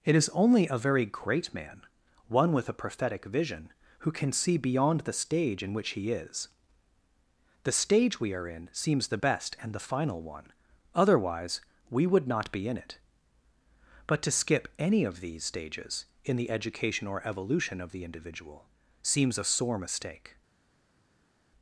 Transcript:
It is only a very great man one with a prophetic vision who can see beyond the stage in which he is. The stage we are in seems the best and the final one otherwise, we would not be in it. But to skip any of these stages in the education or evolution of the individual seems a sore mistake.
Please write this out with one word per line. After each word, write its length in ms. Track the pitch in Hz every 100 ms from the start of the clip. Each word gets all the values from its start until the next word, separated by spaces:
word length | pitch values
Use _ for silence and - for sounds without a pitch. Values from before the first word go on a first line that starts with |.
It 120 | -
is 140 | 156 -
only 380 | 170 226 240 147
a 120 | 127
very 260 | 139 135
great 480 | 107 - 98 143 -
man 300 | - 76 - - _ _ _ -
one 260 | 120 170
with 160 | 143 -
a 140 | -
prophetic 420 | 110 - 127 98
vision 480 | 101 120 160 82 80 _ _ _
who 120 | 156
can 200 | - 139
see 240 | - -
beyond 460 | 170 127 127 143 160
the 120 | -
stage 500 | - - 160 151 95
in 100 | 98
which 180 | 107 98
he 200 | - 104
is. 360 | 107 80 - - _ _ _ _ _ _ _ _ _ _ _
The 80 | -
stage 500 | - - 208 240 -
we 140 | 107
are 120 | 92 87
in 220 | 82 85
seems 360 | - 160 143 107
the 100 |
best 400 | 107 139 107 - -
and 100 | 113
the 140 | 107 -
final 340 | 131 156 87
one 320 | 80 73 - _ _ _ _
otherwise, 680 | 170 196 156 90 85 87 - - _ _
we 160 | 117 175
would 200 | 185 131
not 240 | 113 -
be 160 | 104 104
in 100 | 117
it. 220 | - - _ _ _ _ _ _ _ _ _ - -
But 160 | 151
to 80 | 156
skip 360 | - - 151 - -
any 280 | 156 220
of 160 | 120 87
these 240 | 90 80
stages 600 | - 90 78 - - - - _
in 120 | - 123
the 140 | -
education 560 | 113 113 - 113 - 104
or 180 | 98
evolution 560 | 110 95 95 165 - 92
of 120 | 90
the 140 | 95
individual 600 | 85 82 82 78 78 73 _ _ _ _
seems 340 | - 147 135 107
a 80 |
sore 320 | 98 - 123 110
mistake. 600 | 85 - 95 80 - _ _ _ _ _ _ _ _ _ _ _ _ _